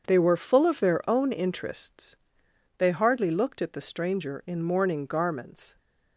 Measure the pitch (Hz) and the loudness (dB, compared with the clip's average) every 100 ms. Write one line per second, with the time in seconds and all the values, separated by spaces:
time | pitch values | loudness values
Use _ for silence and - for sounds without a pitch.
0 | - 185 175 170 - 254 339 302 190 160 | 4 4 4 2 4 4 4 2 2 2
1 | - 240 277 - 185 180 - - - - | 0 0 0 -2 -4 -4 -8 -10 -12 -16
2 | - - _ _ _ _ _ _ 180 160 | -20 -20 _ _ _ _ _ _ 0 4
3 | 220 254 185 165 254 - 170 147 - - | 2 2 0 0 -2 -2 -6 -6 -10 -6
4 | 175 190 143 139 - 175 165 180 190 151 | -4 -2 -6 -10 -8 -6 -2 0 0 -2
5 | 139 156 175 143 - - - _ _ _ | -4 -2 -2 -4 -10 -18 -20 _ _ _
6 | _ | _